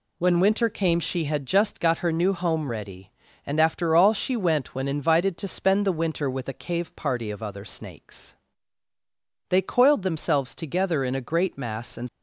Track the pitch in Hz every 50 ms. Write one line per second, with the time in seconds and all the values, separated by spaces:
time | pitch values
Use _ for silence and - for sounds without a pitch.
0 | _ _ _ _ 170 180 175 170 180 208 214 - 240 220 - - 202 180 170 170
1 | - - - 180 156 143 156 147 139 - - 196 214 - - _ - 165 165 -
2 | - 170 160 165 175 190 190 - 180 170 160 160 151 135 117 107 104 101 92 92
3 | 95 _ _ _ _ _ _ _ _ - 147 156 156 165 - - 175 165 160 170
4 | 185 208 220 - - - 254 233 185 170 160 147 127 - - 135 135 139 139 147
5 | 131 165 160 170 175 196 175 - - 185 - - _ 190 190 202 208 196 175 156
6 | 165 160 151 - 151 135 131 131 123 - 135 _ - - 175 170 170 - _ -
7 | - 147 127 117 117 104 104 98 110 104 98 101 98 - - - 113 95 82 -
8 | _ - - - - - _ _ _ _ _ _ _ _ _ _ _ _ _ _
9 | _ _ _ _ _ _ _ _ _ _ 180 190 190 - - 247 247 277 294 220
10 | 175 185 165 151 - - 156 143 131 - - - 165 139 135 180 190 180 170 143
11 | 135 127 131 135 123 - 160 165 190 - - - 131 117 110 110 117 - - 117
12 | 120 123 _ _